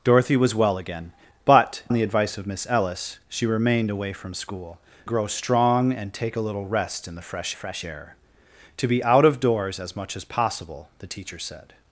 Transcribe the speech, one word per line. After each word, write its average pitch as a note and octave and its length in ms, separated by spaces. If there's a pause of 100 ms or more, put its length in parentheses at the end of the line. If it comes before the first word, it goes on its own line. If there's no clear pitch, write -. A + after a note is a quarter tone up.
Dorothy B2 320
was B2 200
well G#2 240
again, E2+ 320 (340)
but, C3+ 460
the A#2 100
advice G#2+ 360
of F#2+ 80
Miss G2 240
Ellis, F#2+ 480 (100)
she - 180
remained A2+ 440
away G2+ 240
from F#2 200
school, F2+ 460 (240)
grow A2+ 220
strong B2 680
and G#2 220
take A2+ 240
a A2+ 60
little G2+ 260
rest G2+ 400
in F2 80
the E2+ 60
fresh - 340
fresh - 320
air; D2+ 320 (640)
to C3 100
be B2 160
out B2+ 220
of C#3 160
doors G#2 400
as F2+ 160
much F#2+ 180
as F#2+ 80
possible, D#2+ 760
the F#2+ 80
teacher F#2 320
said. - 340 (200)